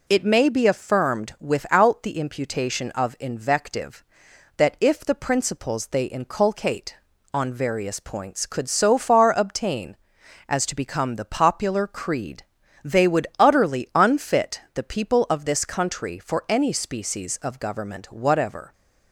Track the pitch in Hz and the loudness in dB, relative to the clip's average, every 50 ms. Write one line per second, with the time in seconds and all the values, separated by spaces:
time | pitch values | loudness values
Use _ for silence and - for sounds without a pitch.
0 | _ _ 196 196 196 208 214 233 269 294 233 262 240 208 185 - - - 208 196 | _ _ 0 2 4 4 4 4 4 4 2 4 4 4 2 2 -2 0 2 2
1 | 170 139 123 110 107 - - _ 156 143 147 143 - - 165 185 208 240 220 _ | 2 2 0 -2 -6 -10 -12 _ -2 -2 -2 -2 0 2 4 6 6 4 4 _
2 | - 214 - 160 156 143 - - 139 - - 143 127 127 - - 127 120 - 127 | -8 -8 -6 -4 -6 -6 -6 -8 -8 -6 -4 -4 -2 -2 -4 -6 -8 -6 -2 -2
3 | 131 117 123 _ 135 131 120 110 110 131 143 139 _ - - 110 78 69 - - | -2 -2 -4 _ -10 -8 -8 -6 0 0 0 0 _ -8 -10 -10 -10 -10 -16 -20
4 | _ _ _ _ _ _ - _ _ _ _ - 151 147 - _ 220 269 302 - | _ _ _ _ _ _ -20 _ _ _ _ 0 0 0 2 _ 2 2 2 0
5 | - - 277 _ - - 254 254 - - 175 _ - 131 113 113 - - - 135 | -2 -4 -4 _ -2 -2 -2 0 0 -4 -8 _ -6 -6 -4 -4 -6 -2 -2 -2
6 | 127 - - 131 127 _ - - 208 208 208 - - 180 117 - _ - - _ | -2 -2 -6 -10 -10 _ 0 2 2 2 2 -2 -4 -4 -4 -4 _ -18 -20 _
7 | _ _ _ _ _ _ - 143 131 127 123 120 131 120 113 110 101 98 98 - | _ _ _ _ _ _ -4 -4 -2 -4 -4 -4 -4 -2 -2 -4 -6 -6 -8 -10
8 | _ - - 104 92 95 - - - - - - 131 - - - 214 208 240 262 | _ -10 -10 -10 -10 -8 -8 -10 -10 -6 -6 -6 -6 -4 -2 2 4 4 2 2
9 | - - 233 226 226 233 - - 208 196 _ - 226 196 147 113 90 73 - _ | 4 4 6 6 6 4 4 0 -2 -2 _ -6 -4 -4 -4 -4 -6 -10 -14 _
10 | _ _ _ _ _ - - - _ - 139 139 - - - 139 135 - - 156 | _ _ _ _ _ -20 -20 -20 _ -4 -4 -2 -2 -4 -4 -6 -8 -6 -4 -4
11 | 135 127 120 110 101 _ - - 165 165 180 - 208 196 190 196 202 202 - - | -2 -2 -4 -6 -8 _ 0 4 4 4 4 2 -4 -2 -2 -2 -4 -4 -8 -10
12 | - - 160 127 101 76 69 - _ _ _ _ _ _ _ _ - 147 139 190 | -4 -4 -4 -4 -4 -8 -12 -16 _ _ _ _ _ _ _ _ -10 2 4 4
13 | 185 180 165 165 156 - _ - 214 277 277 294 214 151 135 127 - _ _ 156 | 4 6 4 2 0 -2 _ 6 6 6 8 6 2 2 0 -4 -6 _ _ 4
14 | 185 226 277 285 - - - 139 - - - - _ _ _ - 127 _ - 214 | 4 4 4 0 0 0 0 0 0 -2 -8 -16 _ _ _ -8 -8 _ -6 -6
15 | 214 _ 247 240 - - 160 147 151 151 147 - - - - 190 180 180 - - | -2 _ 2 2 2 2 -2 -2 0 -4 -2 -2 -4 -6 -4 -4 -4 -4 -4 -6
16 | - 95 85 95 _ - 165 - - - 208 254 294 262 175 - - _ 131 113 | -8 -8 -8 -10 _ -4 -6 -4 -2 -2 0 0 0 0 -2 -4 -6 _ -8 -8
17 | 98 - - 104 92 110 - - - 131 123 131 - 104 104 110 104 101 101 - | -6 -8 -8 -8 -6 -8 -8 -6 -8 -10 -8 -6 -8 -6 -6 -6 -8 -8 -10 -12
18 | - - - 113 117 139 151 151 127 104 - 82 - - _ _ _ _ _ _ | -14 -16 -14 -2 0 2 2 2 0 -4 -6 -14 -16 -18 _ _ _ _ _ _
19 | _ _ | _ _